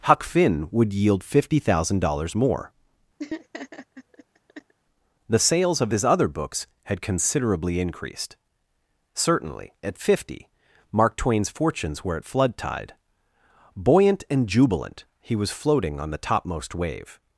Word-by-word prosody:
Huck 150 0 +6
Finn 85 - +2
would 115 -2 +2
yield 100 -1 +2
fifty 145 +1 +2
thousand 100 - +1
dollars 80 -1 -2
more. 130 +6 0 2.6
The - - +3
sales 170 -3 +4
of 120 -3 0
his 110 - +1
other - - +4
books - - -6 0.2
had - - -5
considerably 90 - 0
increased. 85 -3 -7 0.8
Certainly, - - -1
at - - -7
fifty, - - -1 0.4
Mark 110 +2 +2
Twain's 110 -6 0
fortunes 145 - -3
were 90 -4 -4
at 80 - -9
flood 130 -4 0
tide; - - -7 0.8
buoyant 195 - +5
and 130 -5 +1
jubilant, 125 +8 +1
he 115 - -4
was 105 -1 -1
floating 130 - -1
on 75 +1 -7
the 75 - -9
topmost - - -3
wave. 85 -3 -7
105 Hz, 130 wpm, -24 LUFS, 90-140 Hz, 2.6 s, Huck